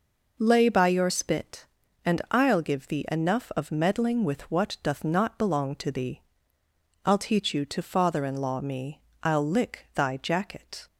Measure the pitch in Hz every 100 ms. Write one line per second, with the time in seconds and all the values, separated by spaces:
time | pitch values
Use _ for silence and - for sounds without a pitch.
0 | _ _ _ _ 220 233 233 202 180 180
1 | 180 - - 156 - - - _ _ _
2 | - 170 - 233 269 190 156 139 - 147
3 | - 160 165 - - - 147 156 170 208
4 | 233 240 180 143 - 165 208 - 156 139
5 | 156 170 226 _ 214 147 139 143 151 135
6 | 127 - _ _ _ _ _ _ _ _
7 | - 202 - 214 - 147 143 - - 190
8 | 180 160 139 135 135 131 139 131 131 151
9 | _ _ 165 151 147 202 233 - - -
10 | 139 131 - 170 202 - _ - -